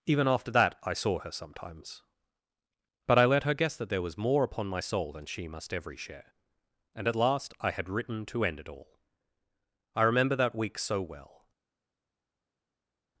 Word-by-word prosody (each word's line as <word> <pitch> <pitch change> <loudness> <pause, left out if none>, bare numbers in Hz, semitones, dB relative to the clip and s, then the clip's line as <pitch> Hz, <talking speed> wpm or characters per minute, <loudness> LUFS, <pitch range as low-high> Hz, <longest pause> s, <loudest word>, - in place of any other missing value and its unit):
Even 145 -3 +3
after 130 -4 +1
that - - +5
I - - -2
saw - - -1
her - - -11
sometimes. 80 -3 -12 1.1
But 120 - +7
I 125 - +10
let 140 +3 +4
her 150 +1 +2
guess 160 0 0
that 115 -4 -7
there 95 -2 -1
was 90 +1 -7
more 130 +7 +3
upon 110 -3 -4
my 90 -1 -4
soul 75 - -3
than 75 -1 -14
she 85 +2 -7
must 80 0 -10
every - - -7
share, - - -13 0.6
and - - -4
at 115 - +1
last 135 +4 +1
I 95 - 0
had 95 -1 -6
written 110 +1 -4
to 115 +1 -2
end 80 -6 -1
it - - -14
all. - - -18 1.0
I 110 - +3
remember 125 +4 +4
that 125 -3 +1
week 110 -2 -4
so 100 -2 -1
well! 70 -6 -15
110 Hz, 180 wpm, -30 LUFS, 90-130 Hz, 1.1 s, I